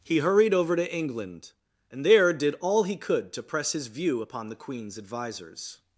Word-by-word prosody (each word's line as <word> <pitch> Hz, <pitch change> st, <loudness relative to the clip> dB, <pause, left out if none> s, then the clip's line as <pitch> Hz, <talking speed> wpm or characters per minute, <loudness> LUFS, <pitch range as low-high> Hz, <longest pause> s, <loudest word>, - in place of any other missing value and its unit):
He 165 Hz, -, +1 dB
hurried 200 Hz, +6 st, +4 dB
over 175 Hz, -1 st, +2 dB
to 170 Hz, 0 st, -2 dB
England, 115 Hz, -, -7 dB, 0.4 s
and 135 Hz, +5 st, -9 dB
there 185 Hz, -5 st, +7 dB
did 145 Hz, -2 st, -1 dB
all 200 Hz, +5 st, +2 dB
he 205 Hz, +1 st, -4 dB
could 165 Hz, -, -3 dB
to -, -, -8 dB
press 155 Hz, -1 st, -2 dB
his 150 Hz, -6 st, -6 dB
view 125 Hz, 0 st, -3 dB
upon 110 Hz, 0 st, -9 dB
the 115 Hz, -, -10 dB
Queen's 110 Hz, -6 st, -11 dB
advisers. 110 Hz, -5 st, -10 dB
145 Hz, 190 wpm, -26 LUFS, 115-175 Hz, 0.4 s, there